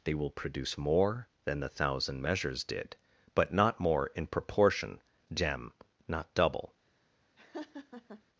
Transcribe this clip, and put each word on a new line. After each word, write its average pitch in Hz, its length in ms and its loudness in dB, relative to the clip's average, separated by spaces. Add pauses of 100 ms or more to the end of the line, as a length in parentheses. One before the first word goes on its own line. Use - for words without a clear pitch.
They 78 100 0
will 73 160 0
produce 67 480 -6
more 95 500 2 (180)
than 73 140 -2
the 67 100 -4
thousand 67 520 -2
measures 69 420 -2
did, - 320 -8 (400)
but - 180 2
not 104 260 4
more 78 360 2
in 80 120 -4
proportion; - 720 2 (340)
gem 64 400 -2 (340)
not - 280 -6
double. - 380 2 (1700)